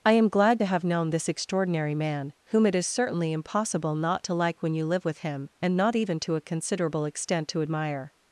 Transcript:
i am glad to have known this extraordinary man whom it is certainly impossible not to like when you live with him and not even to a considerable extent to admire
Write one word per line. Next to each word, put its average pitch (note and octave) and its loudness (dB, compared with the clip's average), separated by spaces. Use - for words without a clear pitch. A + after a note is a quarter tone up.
i A3 6
am A3+ 6
glad G#3 4
to G#3+ 2
have F#3 0
known E3+ 2
this D#3+ 0
extraordinary E3+ -2
man D3+ -4
whom A3 4
it F#3+ 4
is F3+ 0
certainly E3+ -2
impossible D#3 -2
not E3 -2
to F#3 -4
like E3+ -2
when E3 0
you D#3+ -2
live F3 -2
with D#3+ -4
him C#3+ -6
and F3+ 0
not F#3+ 2
even F#3 0
to D#3+ -2
a D3+ -2
considerable D#3+ -2
extent D#3 -4
to D#3+ -2
admire D3+ -4